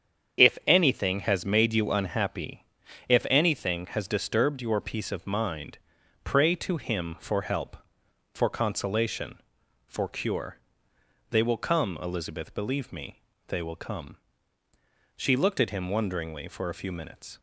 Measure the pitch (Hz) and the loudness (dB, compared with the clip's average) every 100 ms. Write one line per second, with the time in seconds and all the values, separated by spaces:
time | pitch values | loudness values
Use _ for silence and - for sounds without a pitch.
0 | _ _ _ - 127 - - 180 160 - | _ _ _ 6 6 6 4 6 6 2
1 | 95 98 104 95 98 107 113 110 107 104 | 0 0 0 0 2 2 4 2 2 0
2 | 95 113 101 - 82 - _ _ - - | 0 -2 -2 -4 -8 -10 _ _ -20 -20
3 | - 120 - 139 175 147 95 87 85 110 | 2 4 6 4 4 0 -2 -4 -2 -4
4 | 98 101 - 113 135 139 117 107 - 110 | -2 -2 0 0 0 -2 -2 -2 -2 -6
5 | - 95 - 104 107 78 73 - _ _ | -4 -6 -4 -2 -2 -4 -10 -14 _ _
6 | _ _ - 139 156 175 - 165 - 101 | _ _ 0 2 2 0 -4 -4 -2 -2
7 | 85 80 - 101 - 92 71 - _ _ | -2 -8 -2 -2 0 -2 -4 -12 _ _
8 | _ _ _ - 117 - 110 98 101 107 | _ _ _ 0 0 2 -2 0 -2 0
9 | 113 - 69 - _ _ _ _ _ - | -2 -4 -8 -10 _ _ _ _ _ -4
10 | 95 - 117 90 57 - _ _ _ _ | -4 -2 -4 -2 -4 -12 _ _ _ _
11 | _ _ _ 110 117 117 - 170 107 85 | _ _ _ 2 2 0 2 2 2 -2
12 | 87 90 82 82 80 - 104 139 127 78 | -4 -4 -4 -8 -6 -6 -2 -4 -4 -10
13 | 67 - _ _ - 90 82 82 - 98 | -12 -16 _ _ -6 -4 -4 -8 -6 -8
14 | 73 - _ _ _ _ _ _ _ _ | -8 -16 _ _ _ _ _ _ _ _
15 | _ - - 127 185 180 117 98 90 104 | _ -6 0 2 2 2 0 0 -2 0
16 | 104 90 82 78 82 - 90 - 95 85 | 0 -2 -4 -8 -10 -6 -6 -4 -6 -6
17 | 78 - - - | -8 -14 -18 -16